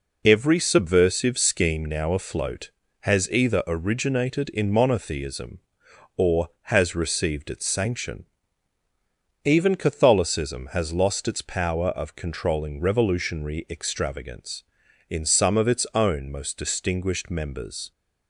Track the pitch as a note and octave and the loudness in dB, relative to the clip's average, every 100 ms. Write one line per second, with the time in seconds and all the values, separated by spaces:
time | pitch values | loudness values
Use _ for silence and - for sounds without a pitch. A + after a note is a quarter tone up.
0 | _ _ G#2+ G#2+ C#3 E3+ - B2+ E2+ F#2 | _ _ 6 6 6 2 2 0 4 4
1 | F2+ - B2+ B2 - - E2+ D#2+ D#2 D#2 | 4 4 -2 0 -2 2 0 0 -4 -4
2 | D#2 F#2 - E2 C#2 B1 - _ _ _ | -2 -2 -4 -4 -4 -8 -14 _ _ _
3 | - G2+ F#2 A#2 B2+ G2+ - E2+ F2 B2 | 0 0 2 0 2 0 0 -2 -2 -2
4 | C#3 B2+ B2+ C#3+ C#3 G#2+ G2+ G#2+ C3 A2+ | -2 -2 -2 -4 -4 -2 2 4 4 0
5 | - C#2+ C#2 - B1 - _ _ _ - | -4 -6 -6 -8 -12 -14 _ _ _ -20
6 | - - F#2 E2 E2 _ - G#2+ F2+ E2+ | -12 0 2 2 0 _ 2 2 2 0
7 | D#2+ - E2+ D2 - B1 - - G#2+ A#2 | -2 -2 -2 -4 -8 -8 -6 -4 -4 -6
8 | - A1 - _ _ _ _ _ _ _ | -8 -12 -16 _ _ _ _ _ _ _
9 | _ _ _ _ C#3+ D#3+ F#3+ F#3 D3 - | _ _ _ _ 2 4 4 2 0 6
10 | C#3 G2+ E2 - D2 C2 B1+ F2+ D#2 E2+ | 6 6 4 -2 -4 -8 -6 -4 -2 2
11 | F#2+ - - - - F#2+ E2+ E2 F2 - | 0 0 -4 -6 -6 -4 -2 0 -2 -4
12 | D#2 - F2 - F2 D#2 D2+ C#2+ F2 A2+ | -10 -8 -10 -4 -2 -2 -4 -2 0 2
13 | A2 F2+ - E2+ D2+ D#2 - D#2+ - - | 2 0 -2 -6 -6 -6 -8 -8 -8 -4
14 | D2 D2+ B1+ A#1 - - _ _ _ _ | -6 -6 -12 -14 -14 -16 _ _ _ _
15 | _ E2+ D#2+ - G2 G#2 A2 B2 - A2 | _ -6 0 2 4 4 2 0 0 2
16 | G#2+ D2 C2+ C#2+ C2+ - - - - F#2 | 2 0 -6 -10 -10 -8 -6 -4 -2 -2
17 | F#2 F2 - E2+ D2+ C2 G#1+ - - _ | -2 -4 -4 -6 -4 -8 -10 -12 -14 _
18 | _ _ | _ _